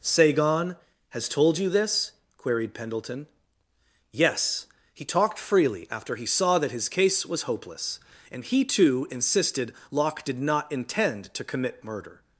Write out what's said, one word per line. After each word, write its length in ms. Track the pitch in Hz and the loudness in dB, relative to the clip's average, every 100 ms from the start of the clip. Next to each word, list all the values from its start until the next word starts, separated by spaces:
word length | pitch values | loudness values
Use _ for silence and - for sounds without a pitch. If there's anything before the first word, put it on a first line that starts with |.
"Sagon 720 | - - 156 139 151 156 175 175 _ _ _ | 0 6 6 6 2 2 -2 -8 _ _ _
has 200 | 123 - | -10 -4
told 300 | - 160 160 | 2 4 4
you 100 | 190 | 0
this?" 440 | 196 214 - - _ _ _ | 0 0 -2 -4 _ _ _
queried 360 | 131 117 110 | -2 -2 -2
Pendleton. 520 | - 113 113 107 127 151 _ _ _ _ _ _ _ _ | -8 -6 -6 -6 -12 -12 _ _ _ _ _ _ _ _
"Yes; 540 | 110 156 - - - - _ _ | 2 2 2 -4 -6 -12 _ _
he 120 | - | -14
talked 340 | - 170 208 - | -2 2 2 0
freely, 480 | - 196 143 95 85 | 2 4 4 0 -8
after 260 | 113 - | -10 -8
he 100 | 113 | -8
saw 340 | 117 - 185 180 | -4 0 2 2
that 120 | 143 | 2
his 160 | 120 - | -4 -4
case 380 | 185 190 190 | 2 2 2
was 180 | 170 170 | -4 -6
hopeless; 560 | - 113 92 80 - - _ - - | -4 -6 -6 -10 -10 -10 _ -20 -14
and 140 | 127 | -14
he, 180 | 120 269 | 0 0
too, 440 | 269 - 165 127 131 | 2 6 6 4 -2
insisted 640 | 127 - 202 156 - 113 - - | -4 0 0 0 -2 -6 -8 -6
Locke 340 | 139 151 151 | -2 -2 -2
did 140 | - 127 | -6 -4
not 320 | 143 151 - | 0 0 -2
intend 600 | 135 120 - 202 107 95 | -6 -4 -2 0 -2 -10
to 100 | - | -12
commit 380 | 123 131 127 - | -8 -4 -4 -6
murder. 360 | 107 107 85 87 _ | -10 -10 -10 -20 _